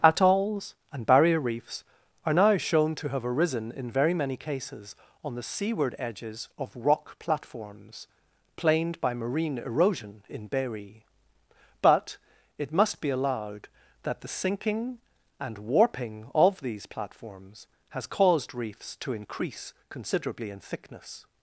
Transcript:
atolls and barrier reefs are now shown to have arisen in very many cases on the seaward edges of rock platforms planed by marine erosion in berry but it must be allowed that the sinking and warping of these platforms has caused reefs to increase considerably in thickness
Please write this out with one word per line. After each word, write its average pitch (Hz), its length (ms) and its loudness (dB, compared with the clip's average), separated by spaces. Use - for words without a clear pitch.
atolls 196 680 4
and 127 140 -8
barrier 156 340 8
reefs 117 440 -6
are 156 80 0
now 202 240 6
shown 156 380 2
to 147 140 -6
have 123 160 -4
arisen 123 500 0
in 123 160 -6
very 143 220 2
many 139 220 -2
cases 117 600 -10
on 127 120 -6
the 120 80 -6
seaward 175 560 -2
edges 113 480 -8
of 127 180 -6
rock 139 440 0
platforms 107 880 -6
planed 165 440 2
by 127 140 0
marine 131 440 -2
erosion 120 720 0
in 107 180 -10
berry 107 560 -4
but - 360 4
it 143 160 -4
must 202 280 2
be 151 80 0
allowed 123 580 -2
that 139 180 -4
the 135 60 -12
sinking 214 720 -4
and 117 180 -6
warping 113 640 2
of 180 260 6
these 110 260 -6
platforms 101 800 -12
has - 180 -8
caused 180 460 4
reefs 117 440 -8
to - 160 -6
increase - 600 -8
considerably 117 640 -4
in 98 80 -10
thickness - 680 -14